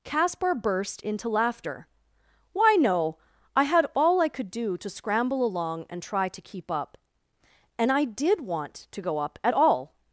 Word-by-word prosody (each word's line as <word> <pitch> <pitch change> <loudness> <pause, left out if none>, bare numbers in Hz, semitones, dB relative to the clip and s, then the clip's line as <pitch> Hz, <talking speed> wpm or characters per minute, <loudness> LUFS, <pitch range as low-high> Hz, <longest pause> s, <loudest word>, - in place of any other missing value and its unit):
Caspar 355 +4 +1
burst 200 -4 -2
into 215 +2 -4
laughter. 230 +2 -2 0.7
"Why, 435 +2 +6
no. 175 - +2 0.4
I 275 - +6
had 330 +3 +4
all 335 +6 +5
I 320 - +3
could 255 -8 -8
do 210 -2 -4
to 205 - -9
scramble 235 +7 -1
along 165 -6 -3
and 175 0 -9
try 190 +1 -1
to 190 - -14
keep 185 -4 -12
up. - - -4 0.8
And 230 +2 +3
I 280 +2 +3
did 295 - 0
want 165 - -7
to 200 - -9
go 175 -5 -3
up 145 0 -5
at 240 +3 +3
all." 310 +2 +3
230 Hz, 170 wpm, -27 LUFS, 185-290 Hz, 0.8 s, Why